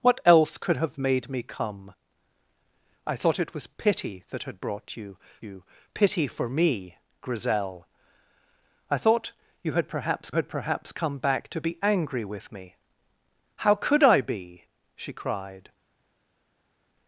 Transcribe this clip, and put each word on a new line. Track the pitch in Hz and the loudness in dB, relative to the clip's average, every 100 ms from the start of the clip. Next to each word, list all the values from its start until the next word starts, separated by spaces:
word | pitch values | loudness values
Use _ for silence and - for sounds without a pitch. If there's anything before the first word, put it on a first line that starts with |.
"What | 247 240 | 4 6
else | 175 170 151 - | 8 8 6 -2
could | - 135 | -2 0
have | 151 139 | 0 -2
made | 135 131 127 | 0 0 0
me | 131 | -6
come?" | 120 - 113 101 98 - _ _ _ _ _ _ _ _ _ _ | -6 -6 -6 -6 -16 -20 _ _ _ _ _ _ _ _ _ _
"I | - | -6
thought | 131 170 156 | 0 0 0
it | 170 | -4
was | 151 - | -6 -12
pity | - 208 - 117 92 _ | 0 0 2 -4 -10 _
that | 123 | -10
had | - 98 | -8 -6
brought | 123 104 - - | -6 -6 -8 -10
you | 104 95 - - | -10 -12 -20 -14
you | 107 95 _ - _ | -12 -12 _ -20 _
pity | - 202 - 139 | 2 2 2 -2
for | - 120 | -2 -4
me, | 135 170 110 92 - _ _ | 2 0 0 -6 -18 _ _
Grizel. | 127 117 120 107 98 92 - _ _ _ _ _ _ _ _ _ _ | -6 -4 0 0 -2 -8 -18 _ _ _ _ _ _ _ _ _ _
I | 135 | 2
thought | - 120 - _ _ _ | 2 2 -2 _ _ _
you | 160 | -2
had | 160 - | -2 -2
perhaps | 147 113 - - | -4 -2 -4 -2
had | 165 - | -4 -2
perhaps | 147 117 151 - | -6 -4 -6 -6
come | - 156 139 | -4 -4 0
back | 139 135 - | -2 -2 -4
to | 165 | -4
be | 160 - | -4 -2
angry | 208 202 151 123 104 | 0 2 0 -2 -4
with | 101 - | -8 -10
me" | 101 92 _ _ _ _ _ _ _ _ - | -14 -14 _ _ _ _ _ _ _ _ 0
"How | 208 | 2
could | 208 - 285 | 2 2 6
I | 277 170 | 6 6
be!" | 120 107 87 87 _ _ _ - | 2 -6 -6 -16 _ _ _ -14
she | - | -12
cried. | 135 135 104 98 95 98 _ _ _ _ _ _ _ _ _ _ _ _ _ | -6 -4 -4 -6 -14 -18 _ _ _ _ _ _ _ _ _ _ _ _ _